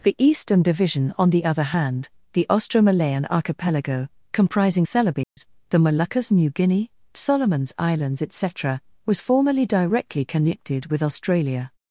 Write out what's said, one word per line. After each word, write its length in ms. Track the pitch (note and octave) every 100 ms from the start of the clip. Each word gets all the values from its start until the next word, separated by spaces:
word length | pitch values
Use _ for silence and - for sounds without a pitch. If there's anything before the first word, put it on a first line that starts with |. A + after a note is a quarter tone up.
The 120 | G3+ -
eastern 460 | C4+ D#4 - F#3+
division 500 | E3+ E3 F#3 C#3+ C3+ -
on 100 | F3+
the 160 | E3+
other 320 | E3 D#3 C#3+
hand, 320 | E3+ C#3 B2+ C3 - _
the 160 | F3+ -
Austro 320 | G#3+ - A3+
Malayan 440 | G#3 F#3 D3+ C#3 C#3+
Archipelago, 760 | E3+ - D#3 F3 D3+ C#3 B2+ C3 - _
comprising 540 | - F#3+ G#3 G3 F3+
Celebes, 640 | E3 A#3+ A3 C#3+ - - - - _
the 80 | F3
Moluccas, 520 | D#3+ D3+ F3 B3+ A#3+
New 200 | F#3+ D3+
Guinea, 400 | D3 F#3 F#3 A3+ _ -
Solomon's 580 | - - C#4 B3 D3 C3+ -
Islands, 420 | E3+ D#3+ C#3 C3+
et 120 | D3+
cetera, 500 | - F3+ - C#3 C3 - - -
was 160 | G3+
formerly 420 | - B3+ C#4 C4+
directly 640 | A#3+ G3 F3 A3+ - D3 C3
connected 640 | D#3+ D3+ - - C3+ -
with 120 | D3
Australia. 680 | D3+ - - F3 C#3 B2+ B2+ _ _